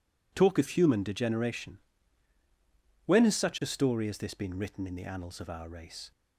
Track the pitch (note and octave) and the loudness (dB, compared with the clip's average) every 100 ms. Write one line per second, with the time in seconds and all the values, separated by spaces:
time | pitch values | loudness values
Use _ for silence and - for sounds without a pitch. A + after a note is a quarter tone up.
0 | _ _ _ - F#3+ F#3 C#3 - E3+ G#2+ | _ _ _ 4 4 4 0 4 4 4
1 | G2 G2 A#2 A2+ A#2+ - - G2 _ _ | 0 -2 -2 0 -2 -6 -12 -18 _ _
2 | _ _ _ _ _ _ _ _ _ _ | _ _ _ _ _ _ _ _ _ _
3 | - G3+ A#3 - F3+ - C#3 - C3+ A#2 | 4 6 6 4 -2 -2 -6 0 0 2
4 | G#2+ G2+ G2+ - G2 F2+ G2+ - F#2+ F2+ | -2 -4 -8 -6 -6 -4 -6 -6 -8 -8
5 | F#2+ F#2+ F2 - - E2 E2 E2+ E2 - | -8 -8 -10 -10 -10 -10 -10 -14 -14 -16
6 | - _ _ | -18 _ _